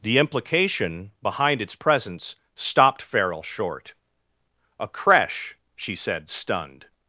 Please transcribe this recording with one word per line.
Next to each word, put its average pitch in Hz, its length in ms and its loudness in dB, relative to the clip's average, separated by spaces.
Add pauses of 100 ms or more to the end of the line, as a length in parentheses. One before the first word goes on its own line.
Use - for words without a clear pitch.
The 117 140 2
implication 127 920 0 (100)
behind 139 400 0
its 101 140 -8
presence 113 640 -2 (200)
stopped - 460 2
Farrell 92 400 -2
short. 85 520 -6 (840)
"A 107 100 -6
creche," - 680 2 (200)
she 101 200 -8
said, 82 340 -6
stunned. 71 560 -6 (220)